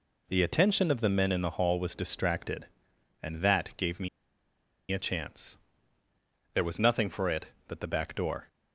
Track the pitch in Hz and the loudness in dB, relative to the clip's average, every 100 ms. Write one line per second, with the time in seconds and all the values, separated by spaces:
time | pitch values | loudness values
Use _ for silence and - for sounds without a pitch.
0 | _ _ _ 92 87 - 208 - 175 131 | _ _ _ 2 4 4 2 4 2 2
1 | 110 98 95 90 87 - 90 90 90 - | 2 4 2 2 0 2 2 2 0 -2
2 | 90 - 90 85 - 82 - _ _ _ | -4 0 0 0 -2 -8 -8 _ _ _
3 | _ _ 82 80 98 95 - - 87 87 | _ _ -8 0 2 2 0 -4 -4 -2
4 | 92 _ _ _ _ _ _ _ - 98 | -8 _ _ _ _ _ _ _ -6 -4
5 | - 87 78 - - - _ _ _ _ | -2 -4 -6 -10 -14 -14 _ _ _ _
6 | _ _ _ _ _ 98 85 82 113 120 | _ _ _ _ _ -2 -2 2 2 2
7 | 101 - 92 80 - _ - - 85 82 | -4 -2 -2 -2 -6 _ -12 -10 -4 -4
8 | 78 - 87 71 - _ _ | -4 -4 -4 -4 -10 _ _